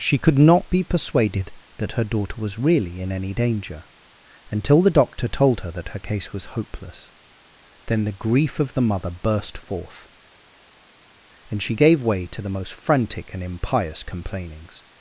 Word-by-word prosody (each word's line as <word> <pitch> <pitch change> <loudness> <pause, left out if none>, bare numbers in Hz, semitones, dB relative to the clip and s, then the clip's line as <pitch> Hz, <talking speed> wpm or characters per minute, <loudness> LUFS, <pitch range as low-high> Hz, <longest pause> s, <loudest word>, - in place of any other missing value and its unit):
She 140 - +3
could 140 +1 +3
not 170 +6 +7
be 180 0 +2
persuaded 115 - +2 0.3
that - - -4
her 115 - -1
daughter 105 0 -4
was 105 -1 -4
really 120 - +1
in 95 +1 -5
any 95 +1 -5
danger, 115 -5 -2 0.7
until 145 +10 +4
the 200 - +6
doctor 140 -6 +2
told 130 -3 +2
her 85 - -8
that 85 -1 -9
her 100 - -9
case 100 0 -5
was 100 -3 -7
hopeless; - - -10 0.7
then 110 -1 0
the 105 - -2
grief 120 +10 0
of 145 -3 -1
the 130 - 0
mother 100 -6 0
burst 105 +4 -1
forth, - - -10 1.4
and 105 - -4
she 110 +4 +1
gave 150 +4 +5
way 95 -6 -1
to - - -7
the 100 - -7
most 95 -1 -5
frantic 135 -12 -1
and 95 - -7
impious 90 -3 -3
complainings. 85 -3 -11
105 Hz, 170 wpm, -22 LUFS, 95-135 Hz, 1.4 s, not